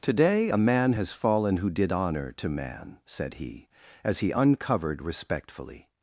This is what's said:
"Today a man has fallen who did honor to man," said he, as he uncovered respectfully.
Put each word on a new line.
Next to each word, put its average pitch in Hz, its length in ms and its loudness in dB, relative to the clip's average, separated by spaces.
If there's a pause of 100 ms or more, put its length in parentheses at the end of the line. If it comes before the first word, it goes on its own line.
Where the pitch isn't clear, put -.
"Today 190 480 2
a 107 80 0
man 123 380 4
has 104 180 0
fallen 107 460 2
who 95 120 0
did 90 220 0
honor 82 420 -2
to - 160 -6
man," 69 560 -8
said - 300 -8
he, 60 320 -12 (380)
as 104 140 0
he 98 120 0
uncovered 98 720 2
respectfully. 71 880 -8 (140)